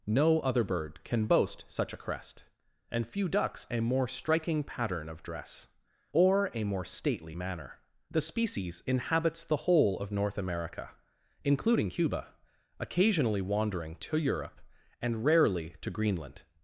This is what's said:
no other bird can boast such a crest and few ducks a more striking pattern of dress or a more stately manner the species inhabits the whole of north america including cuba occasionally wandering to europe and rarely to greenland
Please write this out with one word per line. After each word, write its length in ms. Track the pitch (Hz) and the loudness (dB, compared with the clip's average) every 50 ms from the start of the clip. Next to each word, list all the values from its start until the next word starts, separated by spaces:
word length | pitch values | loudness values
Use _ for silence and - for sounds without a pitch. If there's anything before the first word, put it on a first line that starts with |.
| _ | _
no 340 | 107 107 131 151 165 160 160 | 2 2 4 6 4 4 4
other 240 | - 131 117 123 110 | 2 2 2 2 2
bird 400 | - 95 85 78 76 - - _ | 2 0 -2 -2 -4 -10 -14 _
can 220 | - 120 113 107 | -2 0 0 4
boast 440 | 110 170 151 104 92 - - - - | 4 4 4 4 2 -4 -12 -12 -8
such 240 | - - 104 - - | -4 -4 -4 -4 -4
a 40 | |
crest 480 | - - - 78 65 - - - - - _ _ _ _ _ _ _ _ _ | -8 -4 -4 -4 -4 -6 -12 -14 -14 -18 _ _ _ _ _ _ _ _ _
and 160 | - 120 117 | -4 -4 -4
few 220 | - - 196 196 170 | -2 -2 -2 -2 0
ducks 380 | 143 202 160 110 - - - _ | 0 0 0 -2 -4 -8 -8 _
a 100 | 120 117 | -2 0
more 280 | 117 117 127 135 131 117 | 0 2 2 2 0 -2
striking 540 | - - - - 156 160 - 175 160 151 | -4 -6 0 0 0 0 2 0 -2 -2
pattern 480 | 147 - - - 117 104 92 82 78 80 | -2 -4 -4 -4 -2 -2 -2 -4 -4 -8
of 120 | 80 82 | -10 -10
dress 460 | - - 82 78 - - - - - _ _ _ _ _ _ _ _ _ | -8 -8 -8 -8 -8 -10 -14 -14 -16 _ _ _ _ _ _ _ _ _
or 380 | - 156 180 185 190 202 202 196 - | 2 4 4 6 4 2 0 -2 -2
a 100 | 113 107 | -2 0
more 200 | 101 98 92 90 | 0 0 -2 -2
stately 520 | - - - - 156 120 - 80 80 80 | -4 -6 -2 0 -2 -2 -2 -6 -10 -8
manner 460 | 87 90 95 92 82 71 - - _ _ _ _ _ _ _ | -6 -4 -4 -4 -6 -8 -12 -14 _ _ _ _ _ _ _
the 120 | - 160 | -2 -2
species 600 | - - - 233 233 208 - 104 92 87 82 - - | -2 0 0 -2 -2 0 0 -2 -4 -4 -6 -6 -2
inhabits 580 | - 127 127 - - 165 160 156 160 160 - - | -2 -2 -2 0 0 -2 2 2 0 -2 -2 -2
the 200 | - 156 139 - | -2 -2 0 2
whole 360 | - 180 160 120 101 95 - | 4 4 6 6 4 2 0
of 120 | 101 98 | -4 -4
north 260 | 101 101 101 104 - | 0 0 0 0 0
america 540 | 101 92 92 87 85 85 80 - - 60 - - _ _ _ _ _ _ _ _ _ - | -2 -2 -2 -2 -2 -4 -6 -8 -10 -12 -12 -16 _ _ _ _ _ _ _ _ _ 2
including 460 | 139 143 135 - 220 240 170 107 92 | 2 2 2 4 2 2 2 2 0
cuba 380 | - - 170 131 - 80 - - _ _ _ _ _ _ _ _ _ - | 0 0 0 0 0 -4 -6 -10 _ _ _ _ _ _ _ _ _ -10
occasionally 640 | 113 - - 175 196 226 190 165 131 113 107 101 | -10 -4 2 2 4 4 4 4 2 2 2 0
wandering 540 | 92 92 101 104 110 107 95 87 80 80 82 | 0 0 0 2 2 0 0 -2 -4 -6 -8
to 220 | - - - - | -10 -6 -4 -2
europe 440 | 160 156 131 92 78 71 73 - - - - - - _ _ _ _ | 0 0 0 -2 -2 -4 -8 -12 -18 -20 -20 -20 -20 _ _ _ _
and 220 | - 120 117 110 110 | -4 -4 -2 0 2
rarely 480 | 139 160 170 151 117 92 87 80 82 - - | 4 6 6 6 4 2 0 -4 -6 -10 -8
to 80 | - 110 | -8 -6
greenland 560 | 87 107 110 107 98 82 73 65 - - - _ _ _ | -2 0 2 2 2 0 -2 -8 -12 -16 -20 _ _ _